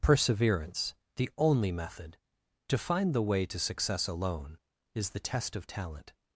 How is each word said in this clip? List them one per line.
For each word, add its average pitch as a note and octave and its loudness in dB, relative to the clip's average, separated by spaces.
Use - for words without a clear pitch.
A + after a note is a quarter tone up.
Perseverance G#2+ 2
the - 0
only C3+ 4
method. E2 -8
To C3 2
find F3+ 0
the B2 2
way G2+ 2
to F2+ -8
success - -2
alone, E2+ -4
is G#2 -2
the G#2 -6
test - -4
of F#2+ -8
talent. D#2+ -8